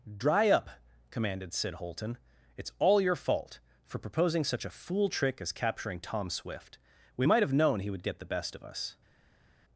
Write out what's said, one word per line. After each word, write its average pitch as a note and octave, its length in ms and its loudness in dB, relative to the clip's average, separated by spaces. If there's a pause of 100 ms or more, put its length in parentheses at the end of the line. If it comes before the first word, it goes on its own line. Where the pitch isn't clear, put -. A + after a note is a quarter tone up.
(180)
"Dry E3 320 4
up!" E3 220 4 (400)
commanded F#2+ 420 -2
Sid F#2 220 -2
Holton. G#2+ 420 -6 (400)
"It's - 220 -10
all G3 200 6
your F#3 160 2
fault, - 440 -2 (240)
for - 160 -8
proposing D#3+ 440 0
such - 220 -4
a - 80 -8
fool G3 360 -2
trick - 300 0
as F2 120 -6
capturing G#2+ 480 -4
Tom G2 320 -4
Swift. - 480 -10 (360)
We B2+ 120 2
might G#3+ 180 6
have C#3 80 0
known C#3 300 4
he G2+ 80 -4
would F#2+ 140 -6
get F#2+ 160 -4
the F2 140 -6
best - 220 -4
of - 80 -12
us." - 320 -12 (800)